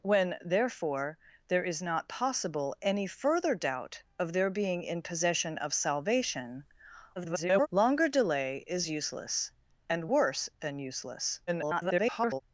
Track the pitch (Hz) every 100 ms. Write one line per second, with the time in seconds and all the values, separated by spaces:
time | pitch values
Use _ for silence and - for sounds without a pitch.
0 | 190 202 180 - 175 185 247 - 160 135
1 | 143 160 - - _ 180 180 156 175 160
2 | - - 262 254 185 151 139 - 196 196
3 | 190 - 277 339 339 196 143 127 - -
4 | _ - 170 180 190 190 196 175 - 170
5 | - 165 170 165 170 156 151 - 160 143
6 | 156 254 247 143 123 127 143 - - -
7 | - 180 170 165 175 196 294 185 233 285
8 | 320 277 208 143 135 135 - 180 170 151
9 | - 131 - - - _ _ _ - 170
10 | 165 277 165 139 - _ 156 143 131 -
11 | 127 120 - - - 170 151 170 175 180
12 | 226 - 233 269 _